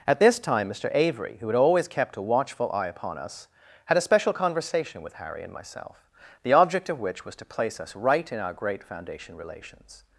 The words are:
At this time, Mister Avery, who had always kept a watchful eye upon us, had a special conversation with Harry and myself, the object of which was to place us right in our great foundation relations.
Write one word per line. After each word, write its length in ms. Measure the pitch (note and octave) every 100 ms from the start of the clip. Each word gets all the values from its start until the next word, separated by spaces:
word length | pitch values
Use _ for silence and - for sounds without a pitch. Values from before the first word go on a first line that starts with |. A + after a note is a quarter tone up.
| -
At 140 | C#3
this 200 | A3 A#3
time, 280 | - A#2 G2
Mister 220 | G#2 -
Avery, 440 | C#3+ E3 A#2+ - -
who 80 | A2+
had 80 | A#2+
always 320 | C#3+ F3+ D3+
kept 280 | - B2+ -
a 60 |
watchful 500 | G2+ A#2+ C3+ - A#2+
eye 160 | G2+ F#2
upon 300 | - G2 D#2
us, 300 | D#2 - - _ - - -
had 120 | F3
a 40 |
special 300 | E3+ G#3+ G#3
conversation 720 | G3 F3+ E3 - E3 D3+ F#2+
with 120 | D#2
Harry 300 | - E2 D#2
and 80 | F2+
myself, 540 | E2 - - - - _ _ - -
the 120 | B2
object 340 | C#3+ F3+ F3+ F#3
of 120 | D3
which 260 | G2 F2+ G#2
was 100 | -
to 100 | -
place 340 | - A2+ -
us 160 | E2 G2
right 360 | B2 D3+ D#3+
in 80 | A2+
our 140 | F#2
great 280 | E2+ G#2 G2
foundation 540 | - F2 E2+ D#2+ - E2
relations. 680 | E2 D#2+ - - - - _